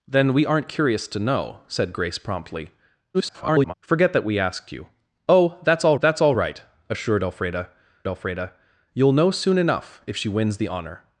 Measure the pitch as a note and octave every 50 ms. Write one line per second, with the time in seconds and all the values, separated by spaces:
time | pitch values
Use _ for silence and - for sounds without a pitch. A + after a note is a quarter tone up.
0 | _ - C3 C3+ C3+ C3+ C3 C#3 D3 C#3 D3+ D#3 C3 - - - D#3 C3+ A2 G#2
1 | - - - G#2 G#2 B2 C3+ G#2 D2 A1+ A1+ - _ _ - - G#2 F2+ F2 -
2 | F2 F2+ - - _ - G2 F2 D#2+ - - E2 D#2 E2 _ _ _ _ _ _
3 | _ _ - F#3 - - - - - - D#3 C#3+ C#3 - - _ _ - E3 D#3
4 | F3+ E3+ E3+ - - G#2+ G#2+ G2 F#2+ F#2 - - _ - C#2+ B1 D#2+ - _ _
5 | _ _ _ _ _ - F3 F#3 F3+ E3+ E3+ - - - E3 D#3+ - D#3+ D3+ B2+
6 | - D#3 D#3 - E3 D3 C3 G#2+ F2 D#2 C#2+ - - _ _ _ _ _ - -
7 | - A#2+ G#2+ G2+ F#2 F#2 - - F#2+ F2+ F2 F2 F2 - _ _ _ _ _ _
8 | _ F#2+ F#2 - - F#2+ F2+ F2+ F#2 F#2 _ _ _ _ _ _ _ _ _ B2
9 | C3 C#3 C3+ C#3+ E3 F#3+ F#3 - - F#3+ F#3 F#3 F3 E3 B2+ D#2+ - - - -
10 | _ - - - - A2 G2 A2 A2 G#2+ G2+ - A2 - F#2 F2+ E2+ D#2 F2 -
11 | _ _ _ _